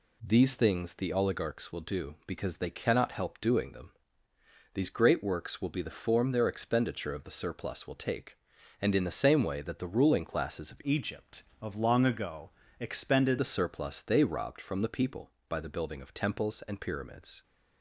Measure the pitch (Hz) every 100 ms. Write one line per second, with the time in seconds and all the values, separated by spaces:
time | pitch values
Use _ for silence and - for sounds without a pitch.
0 | _ _ 98 113 131 - 113 90 87 -
1 | 90 90 98 87 80 - - 85 80 95
2 | 73 76 - 92 95 - 90 - - 120
3 | - - 90 - 113 120 69 - 80 _
4 | _ _ _ _ _ _ _ - 92 -
5 | 117 175 101 87 - - 90 92 82 -
6 | - 113 131 123 110 - - 117 113 -
7 | 73 73 85 - 87 - - - - 71
8 | - - - _ _ _ - _ 104 95
9 | 90 - 139 156 90 71 73 82 90 104
10 | 147 110 - 82 65 - 78 - 143 147
11 | - - _ - _ _ 110 101 113 123
12 | 131 110 95 78 78 _ _ _ 120 -
13 | - 135 131 127 131 - 87 - 73 -
14 | - 117 127 69 55 - - 95 110 -
15 | 127 - - _ _ 80 76 85 80 69
16 | 67 - 101 - 107 - - 101 - 73
17 | 62 - - - _ _ _ _